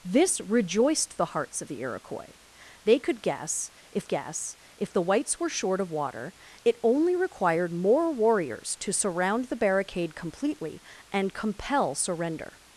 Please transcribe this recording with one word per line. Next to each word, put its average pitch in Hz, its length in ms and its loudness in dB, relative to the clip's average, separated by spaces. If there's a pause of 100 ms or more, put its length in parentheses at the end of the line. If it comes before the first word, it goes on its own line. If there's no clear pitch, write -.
This 254 380 2
rejoiced 220 760 2
the 180 80 2
hearts - 360 -6
of 175 80 -12
the 123 140 -8
Iroquois. - 540 -8 (500)
They 240 140 8
could 262 240 -2
guess - 480 -4 (220)
if - 160 -4
guess - 480 -6 (220)
if 165 140 -6
the 196 100 2
whites 190 380 2
were - 100 -2
short 190 320 -2
of 185 100 -4
water, 143 420 -6 (320)
it 233 180 4
only 302 320 4
required 180 560 0
more 220 400 4
warriors 214 680 0
to 202 100 -4
surround 190 540 0
the 269 100 -6
barricade 190 600 0
completely - 680 -6 (300)
and 196 220 -2
compel 214 600 -2
surrender. 170 640 -4 (180)